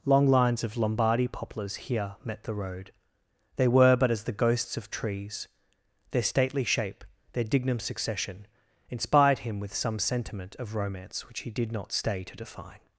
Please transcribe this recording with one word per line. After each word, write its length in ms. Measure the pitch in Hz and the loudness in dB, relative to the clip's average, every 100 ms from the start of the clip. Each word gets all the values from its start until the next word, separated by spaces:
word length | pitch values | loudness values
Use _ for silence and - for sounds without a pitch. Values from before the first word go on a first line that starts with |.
Long 240 | - 139 139 | 6 6 8
lines 360 | 131 123 120 | 6 6 2
of 140 | 113 117 | -2 0
Lombardy 500 | 110 110 113 117 123 | 0 2 2 2 0
poplars 480 | - - 107 101 | -4 -6 -6 -6
here 400 | - - 117 101 98 | -8 -4 -2 -2 -6
met 220 | 117 107 | -8 -8
the 100 | - | -6
road. 360 | 104 95 92 95 _ _ _ _ _ _ - | -4 -4 -6 -12 _ _ _ _ _ _ 0
They 100 | 127 | 4
were 280 | 127 127 | 8 8
but 140 | 123 127 | 8 4
as 140 | 113 | 0
the 80 | - | -4
ghosts 440 | 107 117 120 - | 0 2 2 -2
of 140 | - - | -8 -8
trees; 580 | - 110 98 104 - - _ _ _ _ _ _ | -6 -4 -4 -8 -10 -12 _ _ _ _ _ _
their 140 | 127 | -2
stately 400 | - - 131 139 | 0 0 0 0
shape, 420 | 120 - 101 - - _ _ | -2 -2 -4 -8 -20 _ _
their 100 | 123 | -4
dignum 360 | 110 135 127 120 | 0 2 2 -2
succession, 680 | - 110 - 104 - 92 104 _ _ _ _ | -4 -6 -4 -4 -6 -8 -16 _ _ _ _
inspired 560 | 120 - 147 139 135 | -8 2 6 6 4
him 140 | 117 101 | -2 -6
with 160 | 101 | -6
some 240 | - 120 110 | -4 -4 -2
sentiment 560 | - 123 110 101 92 - | -2 -2 -4 -8 -10 -8
of 160 | 110 | -6
romance 540 | 110 101 95 95 - - | -2 -2 -4 -10 -12 -12
which 140 | - | -10
he 80 | - | -6
did 200 | 110 113 | -2 -2
not 220 | 113 - | -2 -4
stay 320 | - 113 98 | -4 -2 -4
to 120 | 92 - | -6 -12
define. 440 | 113 - 92 92 _ | -12 -12 -14 -16 _